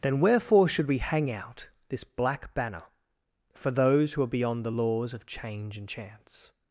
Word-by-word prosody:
Then 135 0 +1
wherefore 205 0 +6
should 160 -2 0
we 140 -2 +2
hang 150 0 -1
out 105 -4 -11 0.2
this - - -5
black - - -3
banner - - -5 0.7
for 135 - -3
those 135 +3 +4
who 145 -2 +1
are 125 0 -3
beyond 115 -1 -2
the 115 - -3
laws 115 +1 -1
of 115 - -12
change 105 -1 -9
and 100 -1 -13
chance? 110 0 -10
125 Hz, 180 wpm, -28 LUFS, 115-145 Hz, 0.7 s, wherefore